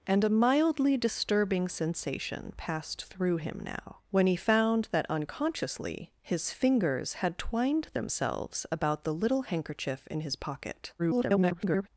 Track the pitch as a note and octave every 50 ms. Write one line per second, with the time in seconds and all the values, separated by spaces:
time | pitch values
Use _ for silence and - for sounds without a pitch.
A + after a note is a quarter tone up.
0 | _ - G3 G3+ G#3+ G#3+ G#3+ A3 A#3 B3 C4+ D4 D#4+ E4 D#4 - C4+ C#4 C#4 B3
1 | A#3+ A3+ - - - - G#3 G#3 G#3 F#3+ G3 F#3 F3+ F3+ - - D#3+ D#3+ E3+ -
2 | - C#3+ C3+ - - - - - - - - - - - D#3+ D#3+ - - - -
3 | - - - F#3 F#3 F3+ F3 E3 D3+ - - - - - - - - - - -
4 | _ _ - F#3+ F#3 F#3 F3+ F3 - - A3 A3 A3 A3+ A3+ A3+ G#3+ - - E3
5 | - - D#3 D#3 D3+ - - - D4 D#4+ D#4 - - C3 - - - F2 D#2+ -
6 | - - _ _ _ - F3+ E3 - - - - - C4 C4+ A#3+ F#3 D3 C3+ B2+
7 | - - - - - F3+ F3+ - - - - A3+ B3 C4+ D4 D#4+ D4+ - _ -
8 | - - - - - A#2 - G1+ - - - - - - - D3+ - D3+ D3+ D3+
9 | _ E3 D#3 E3 G#3 A#3 C4 C4+ B3+ - F3+ E3 D3+ - D3+ - - - C3+ C#3
10 | _ - D#3+ D#3 D#3 F3 - - - - C#3 - - - - _ - - - -
11 | E3+ E3 D#3 - B3 A#2 G3+ G3 F#3 F3+ F3+ - - F#3 D#3+ F#3+ G3 - _